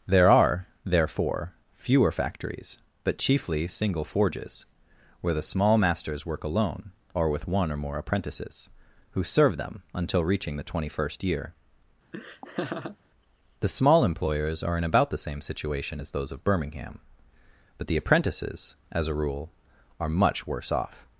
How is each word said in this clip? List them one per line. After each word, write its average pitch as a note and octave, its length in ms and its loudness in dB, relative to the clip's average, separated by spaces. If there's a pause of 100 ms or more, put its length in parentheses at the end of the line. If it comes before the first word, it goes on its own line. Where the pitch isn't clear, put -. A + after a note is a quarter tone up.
there F#2 220 6
are, F#2 380 4 (160)
therefore, E2+ 680 0 (220)
fewer A#2+ 360 2
factories, - 680 -6 (260)
but - 160 -2
chiefly E2+ 480 0
single F2+ 360 0
forges, - 640 -2 (560)
where E2+ 120 0
the D#2 100 0
small G#2 340 4
masters E2 480 0
work D#2 180 -6
alone, E2 480 -2 (220)
or E2 160 2
with D2 180 -2
one F2 240 0
or D2 60 -4
more D2 200 -4
apprentices, - 720 -6 (420)
who F#2+ 120 -2
serve B2+ 340 4
them - 240 -8 (120)
until F2+ 300 0
reaching E2 320 -2
the C#2+ 80 -6
twenty D#2 260 -4
first - 340 -4
year. D2+ 300 -2 (2000)
The G2+ 80 0
small C#3+ 360 6
employers D#2 580 0
are F2 140 0
in E2+ 80 0
about A2+ 260 4
the D#2 60 -2
same D2 240 -6
situation D2 600 -6
as C#2+ 120 -8
those C#2 220 -4
of C#2 120 -12
Birmingham; C#2+ 560 -2 (760)
but - 120 -6
the D#2+ 80 2
apprentices, - 800 0 (160)
as D#2 160 0
a D2+ 60 -2
rule, D2 360 -2 (480)
are D#2 100 -2
much E2+ 380 2
worse B1+ 240 -6
off. - 360 -4 (120)